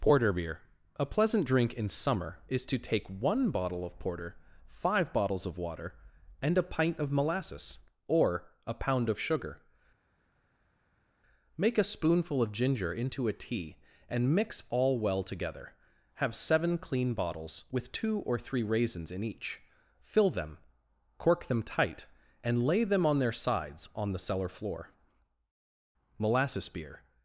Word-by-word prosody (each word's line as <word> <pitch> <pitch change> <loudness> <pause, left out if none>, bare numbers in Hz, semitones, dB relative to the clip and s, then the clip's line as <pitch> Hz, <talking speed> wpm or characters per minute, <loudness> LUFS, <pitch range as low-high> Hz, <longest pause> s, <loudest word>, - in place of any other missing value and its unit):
Porter 120 -8 +6
Beer. 85 -3 -5 0.3
A 145 - 0
pleasant 215 - +3
drink 125 -2 +3
in 110 -4 -2
summer 95 - +1
is 130 0 0
to 130 - 0
take 110 -2 -1
one 195 - +1
bottle 90 - -2
of 90 0 -11
porter, 85 0 -6 0.3
five 80 - 0
bottles 100 -2 0
of 90 -2 -6
water, 85 -2 -7 0.5
and 155 +7 +2
a 180 - +6
pint 165 -1 0
of 145 -2 -2
molasses, 155 +7 -1 0.3
or 90 0 +2
a 115 - -4
pound 125 -1 0
of 105 -1 0
sugar; - - -2 1.9
make 220 +7 +2
a 205 - +6
spoonful 160 -4 +2
of 110 -2 +1
ginger 115 -6 0
into 125 +4 -2
a 105 - +1
tea, 85 -11 -6 0.3
and 125 +6 +2
mix 215 +2 +1
all 130 0 +2
well 95 -3 0
together; - - -7 0.4
have 115 - 0
seven 170 +4 +3
clean 125 -5 -1
bottles, 80 -4 -4
with 125 0 -4
two 220 -1 -1
or 120 - +1
three 120 0 -2
raisins 110 -7 0
in 95 +3 -5
each; 110 -3 -6 0.4
fill 210 -3 +4
them, 75 - -6 0.6
cork 170 +1 +3
them 115 -3 0
tight, - - 0 0.4
and 120 0 +2
lay 180 - +4
them 200 -6 +3
on 145 -2 +4
their 120 -3 +3
sides 95 - 0
on 105 -2 -2
the 95 -1 -1
cellar 95 -2 0
floor. 90 - -8 1.3
Molasses 115 0 +2
Beer. 80 -5 -12
120 Hz, 150 wpm, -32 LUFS, 95-145 Hz, 1.9 s, Porter